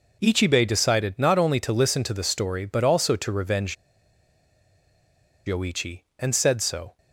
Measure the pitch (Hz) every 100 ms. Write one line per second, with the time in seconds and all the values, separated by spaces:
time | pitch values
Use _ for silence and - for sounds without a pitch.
0 | _ _ 220 220 196 135 107 110 - 113
1 | 104 95 143 185 165 135 - 113 131 143
2 | 117 95 92 - 95 92 101 117 123 165
3 | - 113 - 101 95 101 98 - _ _
4 | _ _ _ _ _ _ _ _ _ _
5 | _ _ _ _ - 92 92 87 87 87
6 | _ _ 131 - 143 120 - 85 85 _
7 | _